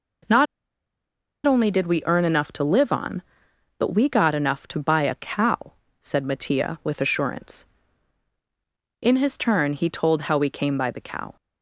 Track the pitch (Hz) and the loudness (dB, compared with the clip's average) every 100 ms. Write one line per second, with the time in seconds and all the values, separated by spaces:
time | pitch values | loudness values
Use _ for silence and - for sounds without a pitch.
0 | _ _ _ 226 294 _ _ _ _ _ | _ _ _ 2 2 _ _ _ _ _
1 | _ _ _ _ 294 254 220 190 175 170 | _ _ _ _ 2 4 2 0 0 -2
2 | - 175 170 160 151 - 147 208 277 - | 2 2 2 0 -2 -4 2 2 2 -2
3 | - 180 _ _ _ _ _ _ - 180 | -4 -8 _ _ _ _ _ _ -2 0
4 | 285 233 160 147 143 139 - 156 147 156 | 2 2 2 2 -2 -2 -6 -4 0 2
5 | 147 - - - 226 - - _ _ _ | 0 -4 -8 -2 0 -2 -8 _ _ _
6 | - 143 135 135 - 135 - 160 151 147 | -4 -4 -2 -6 -2 -2 -2 -4 -6 -4
7 | 139 - 139 - - - - _ _ _ | -4 -2 -4 -6 -14 -20 -20 _ _ _
8 | _ _ _ _ _ _ _ _ _ _ | _ _ _ _ _ _ _ _ _ _
9 | 233 262 277 - - 202 143 143 165 - | 2 2 2 0 0 2 2 0 -4 0
10 | 160 160 147 147 143 - 143 139 127 110 | 0 0 0 0 0 -2 -2 0 -4 -6
11 | - - - - _ _ | -12 -12 -12 -16 _ _